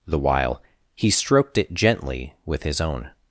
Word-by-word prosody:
The 80 - -2
while 70 -3 0 0.3
he 110 - +1
stroked 140 +6 +3
it 100 -4 0
gently 70 - 0
with - - -5
his 75 0 -2
own. 75 -7 -5
80 Hz, 165 wpm, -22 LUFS, 70-110 Hz, 0.3 s, stroked